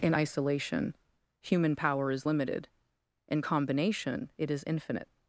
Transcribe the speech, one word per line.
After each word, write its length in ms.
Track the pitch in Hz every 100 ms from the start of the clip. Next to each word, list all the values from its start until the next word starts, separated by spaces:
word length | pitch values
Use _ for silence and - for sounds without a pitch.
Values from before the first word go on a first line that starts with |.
In 140 | 170
isolation 800 | 160 151 - 139 143 - - - - _ _ _ _
human 340 | - 180 160
power 340 | 143 151 139 135
is 160 | 135
limited, 460 | 151 151 131 - - _ _ _ _ _ _
in 140 | 151
combination 920 | - 156 139 135 185 214 139 123 - -
it 140 | 151
is 140 | 147 -
infinite. 400 | 156 - 127 - _